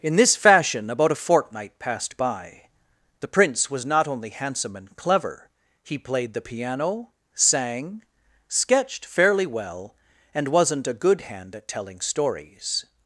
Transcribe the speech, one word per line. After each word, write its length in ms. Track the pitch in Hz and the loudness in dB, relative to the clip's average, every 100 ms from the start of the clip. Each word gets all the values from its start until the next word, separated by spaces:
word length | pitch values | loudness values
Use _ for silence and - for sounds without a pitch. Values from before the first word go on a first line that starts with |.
In 140 | 156 | 2
this 200 | 165 247 | 4 4
fashion 540 | - 214 190 - 120 107 | 6 8 8 6 -6 -6
about 220 | 120 156 | 0 2
a 40 | |
fortnight 640 | 147 - 165 - 110 104 _ | 2 4 4 2 -12 -14 _
passed 400 | 131 113 - - | -8 -6 -8 -4
by. 460 | 127 101 87 - _ _ _ _ _ _ | -4 -4 -14 -20 _ _ _ _ _ _
The 80 | - | -2
prince 420 | 190 185 120 - | 2 4 2 -4
was 160 | 135 | -4
not 220 | 127 156 151 | 0 2 2
only 220 | 127 110 | -4 -8
handsome 460 | - 139 131 113 | -8 -8 -6 -8
and 200 | 98 98 | -10 -18
clever: 560 | - 170 190 101 - - _ _ _ | -8 0 0 0 -10 -20 _ _ _
he 160 | - 143 | -10 -10
played 360 | - 131 120 | -4 -4 -2
the 60 | 110 | -8
piano, 720 | - 117 120 131 160 220 233 _ _ | -8 -8 -6 -4 -4 -4 -12 _ _
sang, 680 | - - 143 123 120 156 214 _ _ _ _ _ | 0 0 2 -2 -6 -8 -14 _ _ _ _ _
sketched 580 | - - 262 262 - | -4 2 2 2 -12
fairly 400 | - - 190 196 | -6 2 2 2
well, 520 | 185 113 95 90 98 _ _ _ _ | -2 -6 -8 -12 -14 _ _ _ _
and 140 | 151 139 | -4 2
wasn't 400 | 165 170 147 131 | 4 4 0 -4
a 60 | |
good 300 | 113 175 196 | 0 2 2
hand 340 | - 98 92 | -2 -16 -14
at 120 | 107 - | -16 -10
telling 320 | 110 98 90 | -10 -10 -10
stories. 840 | - - 143 87 78 - - - - _ | -6 -2 -2 -2 -10 -14 -8 -8 -8 _